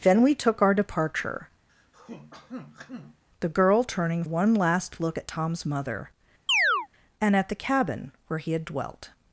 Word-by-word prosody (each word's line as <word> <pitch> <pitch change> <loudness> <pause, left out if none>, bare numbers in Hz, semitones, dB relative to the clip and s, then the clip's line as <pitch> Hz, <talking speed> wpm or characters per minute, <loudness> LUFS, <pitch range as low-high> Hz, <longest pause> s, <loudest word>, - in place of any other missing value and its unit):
Then 190 +4 +6
we 270 +4 +6
took 230 -6 0
our 200 0 +6
departure, 175 -6 -3 1.9
the 175 - -2
girl 190 +7 +4
turning 170 -6 -2
one 170 +7 +2
last 180 -3 0
look 165 -1 -3
at - - -11
Tom's 160 +1 -5
mother, 140 -5 -5 1.1
and 205 -2 +4
at 190 0 +1
the 210 - -4
cabin 255 - -2
where 160 - -4
he 160 +1 -6
had 160 0 -3
dwelt. 140 -7 -9
175 Hz, 140 wpm, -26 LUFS, 160-205 Hz, 1.9 s, Then